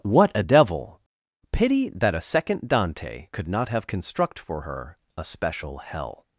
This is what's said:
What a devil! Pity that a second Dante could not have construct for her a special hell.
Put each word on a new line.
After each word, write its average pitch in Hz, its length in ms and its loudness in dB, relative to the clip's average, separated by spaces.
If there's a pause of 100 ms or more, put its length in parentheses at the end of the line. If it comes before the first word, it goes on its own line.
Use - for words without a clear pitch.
What 151 300 6
a 107 80 2
devil! 95 600 4 (500)
Pity 262 380 2
that 95 260 0
a 82 60 0
second - 480 -2
Dante 80 640 -2
could 85 160 -6
not 107 220 -2
have 113 180 -2
construct - 520 -4
for 78 240 -8
her 69 360 -10 (200)
a 87 60 -8
special 76 540 -6
hell. - 480 -10 (140)